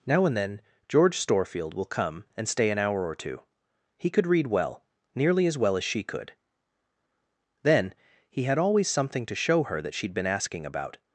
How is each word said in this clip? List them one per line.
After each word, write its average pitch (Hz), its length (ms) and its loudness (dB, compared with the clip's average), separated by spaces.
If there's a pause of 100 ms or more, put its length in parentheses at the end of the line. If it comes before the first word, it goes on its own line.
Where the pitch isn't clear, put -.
Now 170 200 4
and 139 100 2
then 101 260 -4 (260)
George 170 300 4
Storefield 87 560 0
will 92 120 -4
come 85 400 -4 (100)
and 113 140 -4
stay 110 200 2
an 104 80 0
hour 101 300 0
or 80 80 -6
two. - 260 -8 (560)
He 175 140 -2
could 185 160 2
read 170 200 2
well; 87 360 0 (320)
nearly 175 320 2
as 151 120 -2
well 101 180 2
as 90 80 -2
she 104 180 -4
could. - 300 -8 (1300)
Then 123 300 4 (360)
he 131 140 -4
had 135 140 0
always 202 300 2
something 135 380 -2
to - 80 -8
show 160 300 2
her 80 180 -4
that 76 120 -6
she'd 92 200 -6
been 95 120 -2
asking 92 400 -4
about. 69 320 -8 (160)